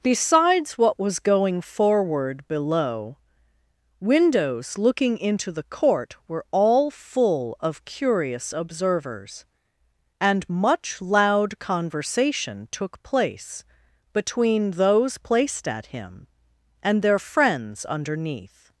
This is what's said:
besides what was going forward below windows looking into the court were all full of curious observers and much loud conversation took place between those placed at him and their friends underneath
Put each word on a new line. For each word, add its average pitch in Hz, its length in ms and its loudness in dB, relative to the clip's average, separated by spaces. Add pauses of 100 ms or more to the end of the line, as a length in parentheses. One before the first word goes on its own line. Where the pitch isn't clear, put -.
besides 320 720 2
what 226 200 4
was 190 220 -2
going 196 420 2
forward 160 840 0
below 143 680 -2 (840)
windows 202 760 2
looking 240 420 0
into 202 320 -2
the 156 120 -8
court 180 520 0 (120)
were 160 240 -8
all 233 380 4
full 160 720 -2
of 160 260 -4
curious 160 680 -2
observers 160 920 -4 (760)
and 196 300 2
much 185 520 0
loud 202 580 2
conversation 170 1120 -4
took - 320 -10
place - 600 -4 (500)
between 214 580 0
those 202 460 2
placed - 500 -2
at 110 200 -6
him 98 400 -14 (560)
and 208 180 2
their 202 180 4
friends 135 680 -2
underneath 151 840 -8 (100)